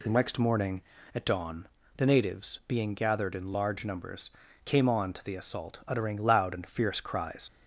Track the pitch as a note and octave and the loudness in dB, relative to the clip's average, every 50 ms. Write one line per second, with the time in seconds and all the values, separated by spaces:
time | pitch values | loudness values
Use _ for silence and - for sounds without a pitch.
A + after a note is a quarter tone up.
0 | - G#2+ A2 B2 B2 - - - A#2 A#2 A#2 G#2+ G2+ G2 F#2+ F#2+ _ _ - - | 0 4 2 4 2 2 0 0 2 2 2 2 0 -2 -2 -6 _ _ -20 -20
1 | - - - A#2 - - G#2+ F#2 E2+ E2 E2 E2 F#2+ - _ _ _ _ _ - | -20 -8 -8 -4 0 0 0 0 -2 -6 -8 -10 -12 -16 _ _ _ _ _ 0
2 | C3+ C3 C#3 C3 G#2+ F#2 F#2 G2 - - - - _ - C3 A#2 A2 G#2 G2+ - | 4 6 6 6 4 2 -4 -6 -8 -10 -10 -10 _ -4 -2 -2 -2 -2 -2 0
3 | A2+ A2 G#2+ G#2+ G#2 F#2+ F#2+ F#2+ F#2 F#2+ F#2+ G2+ G2+ G#2 G#2 F#2+ - G#2+ F#2+ F2 | 2 2 2 2 0 -4 -4 -6 -6 -4 -2 0 0 0 -2 -2 -4 -6 -6 -6
4 | F2+ F#2 F#2+ - - - - - - - - _ - - - C#3+ C3 B2+ A#2 A2 | -8 -10 -10 -10 -10 -12 -12 -16 -20 -20 -20 _ -4 2 4 4 6 6 4 2
5 | G2 F#2+ F#2 - - G2+ F#2+ F#2 - - - G2 D#2+ F2 - - - - C3 A#2+ | 0 -2 -4 -8 -8 -8 -6 -4 -4 -4 -4 -4 -8 -10 -14 -14 -6 -4 -2 -2
6 | A2 G#2+ G#2+ G#2 G#2+ A2+ A2+ G#2+ F#2+ F#2 E2+ F2+ F2 - - - A2+ G2+ - - | -2 -2 -4 0 4 6 6 6 4 0 -4 -8 -10 -8 -2 0 0 2 0 -2
7 | - - - F#2+ E2 D#2+ - - - - _ _ _ | -6 -4 -4 -4 -4 -4 -8 -8 -10 -10 _ _ _